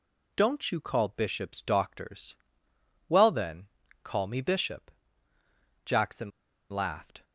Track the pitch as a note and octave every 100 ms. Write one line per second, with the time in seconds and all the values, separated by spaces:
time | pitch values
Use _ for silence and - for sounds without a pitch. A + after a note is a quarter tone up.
0 | _ _ _ - A3 C#4+ - E3+ - B2+
1 | G#2 - G#2+ - F#2+ - - G2+ F#2 -
2 | F#2+ - - - _ _ _ _ _ _
3 | _ E3+ A3 C3+ E2+ D#2+ G2 _ _ _
4 | - G#2+ G2 B2 C3 F#3 - - - _
5 | _ _ _ _ _ _ _ _ - A#2+
6 | G#2 - G#2 _ _ _ _ G2 F#2 D2+
7 | - - _